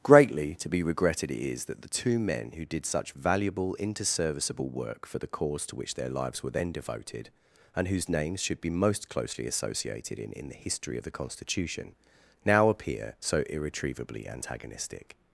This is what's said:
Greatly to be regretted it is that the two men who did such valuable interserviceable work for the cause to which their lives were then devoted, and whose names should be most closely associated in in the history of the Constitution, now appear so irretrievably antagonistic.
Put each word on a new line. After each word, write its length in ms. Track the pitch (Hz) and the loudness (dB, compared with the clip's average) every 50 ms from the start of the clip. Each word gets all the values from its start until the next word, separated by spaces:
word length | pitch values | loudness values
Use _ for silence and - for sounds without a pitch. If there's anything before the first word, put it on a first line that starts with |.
| _ | _
Greatly 520 | - 143 147 143 - 67 76 76 73 82 | 12 12 12 12 10 4 -2 -2 -2 -4
to 120 | - - | -6 -2
be 140 | 76 82 90 | 0 0 2
regretted 480 | 85 80 80 - 92 85 80 - - 69 | 2 2 2 4 4 4 4 2 -2 -4
it 80 | 67 | -4
is 280 | 55 67 67 62 62 - | -2 -2 -4 -4 -4 -6
that 180 | - - - - | -8 -10 -10 -8
the 60 | - | -8
two 280 | - - - 123 120 | -6 -2 0 2 2
men 360 | 117 110 95 71 58 57 58 64 | 2 2 0 -2 -2 -4 -8 -8
who 120 | 80 82 | -10 -6
did 220 | - 80 78 - | -4 -4 -4 -2
such 240 | - - 71 - - | 0 -2 -2 -2 -4
valuable 640 | - 67 67 87 92 98 101 98 98 98 92 92 - | -12 0 2 4 4 4 2 0 0 0 -2 -2 -2
interserviceable 920 | - 101 104 107 - 104 - - - 82 80 76 71 - - - - 67 | -2 -2 -4 -2 0 0 0 2 2 2 0 0 0 -4 -4 -2 -4 -4
work 380 | 67 62 64 62 57 55 - - | -4 -2 -4 -4 -4 -6 -10 -12
for 140 | - - - | -8 -6 -8
the 80 | - | -6
cause 400 | - - - 82 73 73 71 - | -6 -4 -2 -2 -2 -2 -4 -6
to 80 | - - | -6 -6
which 180 | - - - - | -8 -6 -6 -4
their 160 | - 65 64 | -4 -4 -4
lives 320 | 65 67 65 64 62 - | -2 -2 -2 -4 -4 -6
were 80 | - 67 | -6 -4
then 220 | - 78 87 87 | -2 -2 -2 -2
devoted, 580 | - 76 67 - 57 57 - - - 57 55 - _ _ _ _ _ - - - _ | -4 -6 -6 -6 -8 -8 -8 -10 -10 -10 -12 -12 _ _ _ _ _ -20 -20 -6 _
and 120 | - 92 | -2 0
whose 220 | 90 98 90 85 - | 2 0 0 0 2
names 320 | 85 78 76 80 92 95 | 0 0 2 0 -2 -4
should 200 | - - 82 - | -2 -4 -4 -2
be 100 | - 85 | -2 -2
most 380 | 85 90 101 107 101 - - - | 2 4 4 4 2 0 -6 -4
closely 360 | - - 58 - - - 58 | -4 -4 -4 -4 -6 -6 -4
associated 720 | 60 - - - 53 55 - - 57 53 55 57 - 52 | -2 -2 -2 -2 -2 -4 -4 -4 -4 -6 -8 -8 -8 -8
in 160 | 53 53 53 53 | -8 -8 -8 -8
in 160 | - 69 71 | -10 -10 -10
the 60 | - | -12
history 420 | - - 104 - - - 71 62 | -8 -4 -4 -4 -4 -4 -6 -6
of 80 | 60 - | -6 -6
the 60 | - | -6
Constitution, 840 | - - 69 64 - - - - - 101 87 82 - - - - - _ _ _ _ - - - _ _ _ | -6 -6 -6 -6 -8 -10 -6 -4 -2 -2 -2 -2 -4 -8 -10 -12 -16 _ _ _ _ -20 -20 -20 _ _ _
now 240 | 101 104 107 107 110 | 6 8 8 8 6
appear 460 | 104 - - - 62 52 53 55 - _ | 4 2 -2 -4 -4 -4 -6 -10 -10 _
so 240 | - - - 78 - - | -4 0 0 0 0 0
irretrievably 760 | - 76 76 73 - - - 69 64 - 60 - 57 55 52 | -4 -4 -4 -4 -4 -4 -4 -4 -4 -4 -8 -8 -10 -10 -10
antagonistic. 920 | 50 55 60 58 - 62 57 57 55 53 - - - 50 50 - _ - _ _ _ | -10 -8 -8 -8 -8 -8 -10 -10 -12 -10 -10 -10 -10 -10 -14 -16 _ -20 _ _ _